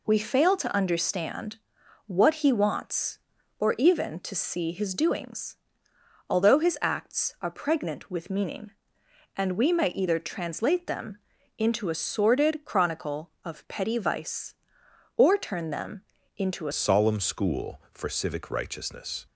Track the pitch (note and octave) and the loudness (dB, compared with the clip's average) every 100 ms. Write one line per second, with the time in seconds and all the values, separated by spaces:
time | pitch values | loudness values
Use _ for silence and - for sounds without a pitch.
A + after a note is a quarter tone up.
0 | - G#3+ - C4 E4+ G4 - G3 F#3 E3+ | 2 0 2 2 4 2 0 0 0 0
1 | - F#3 D#3 - G#3+ - _ _ - - | -2 -4 -4 -6 -10 -12 _ _ -20 -20
2 | - F3+ B3 - C#4+ A3+ G3+ B2 - - | -4 4 4 4 2 4 2 0 -6 -8
3 | - - _ _ _ _ G#3+ - D4 D#4+ | -8 -10 _ _ _ _ -2 4 4 4
4 | A#2 E3 - F3+ - F3+ E3 F3 G3+ F#3 | -2 -6 -8 -8 -6 -4 -4 -2 -4 0
5 | E4 - - - - - _ _ _ _ | 0 0 -6 -12 -14 -16 _ _ _ _
6 | _ _ _ F3+ G3 C#4+ E4+ - E3 D3 | _ _ _ 4 6 6 4 0 -4 -4
7 | _ - - - F3 - - C#4 E3+ C#3+ | _ -8 -8 -6 -8 -4 -2 0 -2 -6
8 | - F3+ - G3 F#3+ - G#3 _ _ _ | -6 -6 -2 -2 -2 -4 -14 _ _ _
9 | _ _ _ - F#3+ F#3 C#4+ E4+ F#3+ F#3 | _ _ _ -4 -2 2 2 2 0 0
10 | F3+ E3 - - E3+ E3 B3 F4+ - A#2 | 0 0 -2 -6 -6 0 0 0 -2 -6
11 | B2 G3+ _ _ _ _ A3 A3+ F#3 D#3+ | -8 -14 _ _ _ _ 0 0 -4 -4
12 | - - G#3 B3 D4+ D4+ - G3+ F3 D#3+ | -4 2 4 4 2 0 -2 2 2 0
13 | D3+ D3 E3 _ F3 D3+ _ - G3+ A#3 | -6 -6 -10 _ -12 -12 _ -4 -2 0
14 | F#3+ - D#3+ - - _ _ _ _ _ | 0 -2 -6 -10 -12 _ _ _ _ _
15 | _ - C#4+ G4+ - F3 E3 C3 F#2+ F#3+ | _ 6 6 6 0 -4 -4 -4 -6 -10
16 | _ _ _ - F#3+ - D3+ - - G2 | _ _ _ -4 -2 -2 -6 -2 2 4
17 | G#2+ G#2+ - - G2 C2 G#1+ - _ - | 4 2 -2 0 0 0 -4 -10 _ -8
18 | D2+ - F2+ E2 - A#1 A#1+ - - A1 | -6 -4 -4 -4 -4 -6 -4 -8 -10 -10
19 | - - - | -10 -12 -12